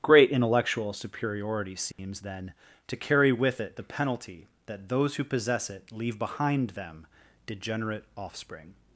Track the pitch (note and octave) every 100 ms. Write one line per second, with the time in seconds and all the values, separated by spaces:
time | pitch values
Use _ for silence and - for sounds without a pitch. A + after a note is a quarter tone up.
0 | - D3+ C3 C3+ A#2 A#2+ A#2 - G#2 G2+
1 | G2+ - A2+ G#2 G#2 G#2+ F#2+ F#2 - -
2 | F#2+ G2 G2+ F#2+ F#2 - - _ - A#2
3 | - C#3+ C#3 A#2+ C3 - G2+ - - -
4 | C#3+ A#2+ - F2 - _ - G2+ F#2+ B2+
5 | C#3+ C#3+ D3 B2+ A2 A#2+ - G2 - A2
6 | A#2 G#2 A2 - D3 C#3+ A#2 F#2+ F2 D#2
7 | D#2 _ _ _ - G#2 A2 A2 A2 G#2+
8 | - - G2 - - D#2+ D#2+ F#2+ _